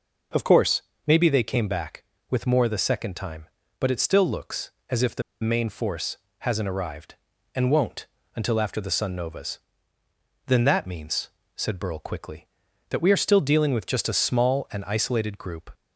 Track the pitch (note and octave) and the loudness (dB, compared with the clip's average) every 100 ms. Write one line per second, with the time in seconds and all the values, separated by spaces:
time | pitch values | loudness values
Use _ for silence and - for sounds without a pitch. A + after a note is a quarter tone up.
0 | _ _ _ D3 - E3+ G2 - _ _ | _ _ _ -2 6 6 6 -2 _ _
1 | - D#3 E3 C3+ A#2 B2+ G#2 F#2 D#2+ - | 2 4 6 2 2 -2 0 -2 -4 -12
2 | _ _ _ B2+ B2+ B2+ A#2+ G#2 - B2 | _ _ _ -2 2 2 2 0 0 -2
3 | G#2 F2 F2 D#2+ D#2 _ _ _ C3 B2+ | -2 -6 -8 -8 -14 _ _ _ -2 -2
4 | - G3 F3 F2+ - - - _ _ A#2 | 2 4 4 0 -6 -10 -10 _ _ 0
5 | A#2+ - - _ A2+ A#2 A2+ - A2 E2 | 0 -2 -10 _ -2 0 -2 -2 -4 -2
6 | - - _ _ B2 A2 G2+ F#2+ E2+ D2+ | -6 -10 _ _ -4 -2 -2 -4 -6 -8
7 | - - _ _ _ C3 B2+ D3 G#2 - | -16 -20 _ _ _ -2 2 2 0 -6
8 | - _ _ - A2 A2 G#2+ - F#2 - | -18 _ _ -6 -2 0 0 -4 -4 -4
9 | G2 F2+ E2+ D2 C#2+ - _ _ _ _ | -2 -4 -6 -6 -10 -12 _ _ _ _
10 | _ _ _ _ - B2 B2 F#3 F#2 F2 | _ _ _ _ 0 2 2 0 -2 -8
11 | D#2 - - _ _ - - F#2 F#2 D#2+ | -6 -8 -8 _ _ -8 -6 -4 -4 -6
12 | - - - D#2 _ _ _ _ _ C3 | -6 -8 -8 -14 _ _ _ _ _ 0
13 | E3+ G3+ - G3+ C#3 D3+ D3+ A#2+ - B2 | 2 2 4 2 4 2 4 0 0 -4
14 | - G#2 - B2 B2 C3+ - G2+ G2 G#2+ | -2 -2 0 2 2 0 -4 -8 -4 -2
15 | - A#2+ G#2+ G2+ F#2 E2 - - _ | 0 0 -2 -6 -8 -8 -10 -20 _